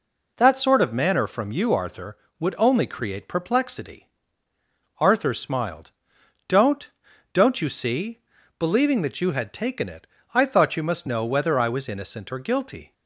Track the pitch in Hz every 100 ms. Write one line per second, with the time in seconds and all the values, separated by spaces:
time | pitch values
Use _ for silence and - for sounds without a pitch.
0 | _ _ _ _ 247 262 262 262 143 113
1 | 160 170 104 - 104 120 233 117 90 -
2 | 92 - _ _ 170 - 233 247 135 -
3 | 107 95 - 180 180 247 247 - - -
4 | _ _ _ _ _ _ _ _ _ _
5 | 160 214 143 113 - 131 104 80 - _
6 | _ _ _ _ - 190 254 285 - _
7 | _ _ _ - 240 247 147 - 123 123
8 | 214 226 _ _ _ _ 160 214 285 262
9 | 147 - 185 135 110 - 240 254 98 80
10 | _ _ _ - 269 196 151 - 156 170
11 | - 117 113 135 151 135 117 131 131 98
12 | 98 113 98 131 - 262 269 85 - _